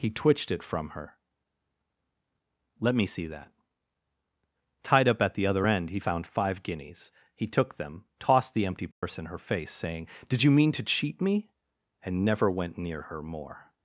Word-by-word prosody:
He 110 Hz, -, 0 dB
twitched 145 Hz, +6 st, +2 dB
it -, -, -3 dB
from -, -, -5 dB
her: -, -, -13 dB, 1.6 s
'Let 120 Hz, +2 st, +2 dB
me 110 Hz, -4 st, +3 dB
see 90 Hz, -2 st, -6 dB
that.' 75 Hz, -3 st, -14 dB, 1.3 s
Tied 135 Hz, -2 st, +5 dB
up 115 Hz, -2 st, +3 dB
at 100 Hz, -2 st, +2 dB
the 100 Hz, -, 0 dB
other 100 Hz, +1 st, +2 dB
end 95 Hz, -7 st, +2 dB
he 100 Hz, +1 st, -4 dB
found 85 Hz, -3 st, -2 dB
five 95 Hz, +1 st, -3 dB
guineas. 75 Hz, -6 st, -10 dB, 0.2 s
He -, -, -5 dB
took -, -, 0 dB
them, 80 Hz, +7 st, -10 dB, 0.2 s
tossed 130 Hz, 0 st, +4 dB
the 110 Hz, -3 st, +1 dB
empty 90 Hz, -1 st, -5 dB
purse -, -, -9 dB
in -, -, -9 dB
her -, -, -10 dB
face, -, -, -4 dB
saying: 80 Hz, -1 st, -7 dB, 0.2 s
'Did 130 Hz, -1 st, +2 dB
you 145 Hz, -, +8 dB
mean 150 Hz, +1 st, +6 dB
to -, -, -4 dB
cheat 145 Hz, +4 st, 0 dB
me?' 205 Hz, +2 st, 0 dB, 0.5 s
and 95 Hz, +2 st, -2 dB
never 105 Hz, -2 st, +3 dB
went 90 Hz, -2 st, -5 dB
near 85 Hz, -4 st, -7 dB
her 80 Hz, -2 st, -10 dB
more. 75 Hz, -2 st, -12 dB
100 Hz, 180 wpm, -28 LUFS, 85-125 Hz, 1.6 s, you